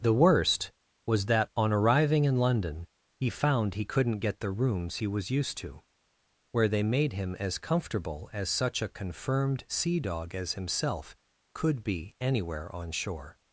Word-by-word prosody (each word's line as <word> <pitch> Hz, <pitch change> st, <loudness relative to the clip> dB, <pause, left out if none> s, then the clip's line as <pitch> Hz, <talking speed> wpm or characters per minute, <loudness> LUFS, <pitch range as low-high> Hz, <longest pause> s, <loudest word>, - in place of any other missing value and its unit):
The 115 Hz, -2 st, +4 dB
worst 165 Hz, +7 st, +6 dB, 0.3 s
was 110 Hz, -3 st, +1 dB
that 110 Hz, -2 st, +3 dB
on 110 Hz, -2 st, +2 dB
arriving 145 Hz, +8 st, +5 dB
in 135 Hz, -3 st, +3 dB
London 100 Hz, -10 st, 0 dB, 0.3 s
he 130 Hz, -, +1 dB
found 115 Hz, -9 st, +1 dB
he 105 Hz, +1 st, -3 dB
couldn't 120 Hz, -2 st, +1 dB
get 105 Hz, 0 st, -2 dB
the 100 Hz, -, -3 dB
rooms 95 Hz, -5 st, -1 dB
he 105 Hz, -, -2 dB
was 100 Hz, -1 st, -3 dB
used 135 Hz, +1 st, -1 dB
to, -, -, -9 dB, 0.7 s
where 115 Hz, -2 st, +4 dB
they 105 Hz, 0 st, +1 dB
made 130 Hz, +7 st, +2 dB
him 95 Hz, -1 st, -4 dB
as 95 Hz, -2 st, -3 dB
comfortable 105 Hz, -, -3 dB
as 100 Hz, -4 st, -4 dB
such 125 Hz, -2 st, +1 dB
a 110 Hz, -, -1 dB
confirmed 130 Hz, +9 st, -2 dB
sea 170 Hz, 0 st, +1 dB
dog 85 Hz, -, -5 dB
as 95 Hz, -1 st, -2 dB
himself 95 Hz, -2 st, -3 dB, 0.4 s
could 155 Hz, -8 st, -1 dB
be 95 Hz, -2 st, -5 dB
anywhere 90 Hz, -12 st, -2 dB
on 85 Hz, -1 st, -8 dB
shore. -, -, -5 dB
110 Hz, 170 wpm, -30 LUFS, 95-130 Hz, 0.7 s, worst